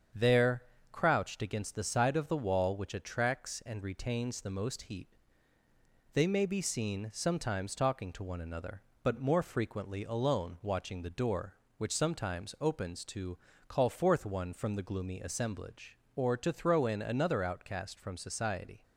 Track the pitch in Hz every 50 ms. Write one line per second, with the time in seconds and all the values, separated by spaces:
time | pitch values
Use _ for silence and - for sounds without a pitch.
0 | _ _ - 104 117 123 123 123 120 123 123 123 - - - - - _ - -
1 | - 165 147 110 92 - - - 113 98 - 107 101 - - - - - - 123
2 | 120 131 139 160 147 - 170 151 120 95 95 95 92 92 101 98 98 - - 98
3 | - - - - 120 123 135 - - - - - - - 113 104 98 98 95 -
4 | - 123 120 117 120 123 120 - - 101 95 95 101 127 - - - - 107 87
5 | - _ _ _ _ _ _ _ _ _ _ _ _ _ _ _ _ _ _ _
6 | _ _ _ 147 151 185 196 196 202 185 196 196 170 - - 127 110 104 101 98
7 | 104 110 - - - 170 175 160 - 123 101 95 92 101 - - 135 131 127 -
8 | - 90 - - 98 92 90 87 82 82 85 82 85 95 - 92 _ _ _ _
9 | _ 123 117 120 135 131 156 180 160 - - 135 110 - - 104 95 95 98 98
10 | 107 101 117 117 123 143 139 104 85 85 87 85 - 101 95 90 - - 98 90
11 | 85 87 85 - 123 117 98 87 - - - _ _ _ _ _ 110 107 - -
12 | 156 160 165 - - 98 90 85 98 101 - _ 139 156 156 - 98 87 87 -
13 | - - - 104 92 90 87 - _ - - - - _ - - 131 113 - -
14 | 170 185 175 - - 107 95 95 90 90 92 - - 110 104 101 92 - 101 95
15 | 92 92 92 95 - - - - 123 113 98 - - - - - - - - _
16 | _ _ _ 143 127 123 123 120 - 175 156 - - 170 170 160 131 113 107 101
17 | 107 110 117 131 156 180 156 107 92 90 90 - - - 104 92 95 - - -
18 | - 101 92 87 - 101 - - 117 110 98 - - - 98 - _ _ _